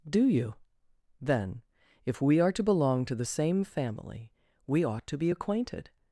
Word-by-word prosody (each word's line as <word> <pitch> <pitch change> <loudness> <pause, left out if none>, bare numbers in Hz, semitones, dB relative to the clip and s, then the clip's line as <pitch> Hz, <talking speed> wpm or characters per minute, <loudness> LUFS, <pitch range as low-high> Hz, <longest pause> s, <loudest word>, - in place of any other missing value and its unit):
"Do 220 - +5
you? 120 - +1 0.7
Then, 120 -7 -1 0.5
if 130 +1 -3
we 150 +3 +6
are 175 +2 +5
to 225 - -1
belong 140 -11 +3
to 130 - -4
the 120 0 -3
same 160 +10 0
family, 115 - -7 0.3
we 155 +5 +2
ought 110 -2 -5
to 145 - -5
be 165 +3 0
acquainted. 205 +7 -3
145 Hz, 165 wpm, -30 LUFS, 120-180 Hz, 0.7 s, we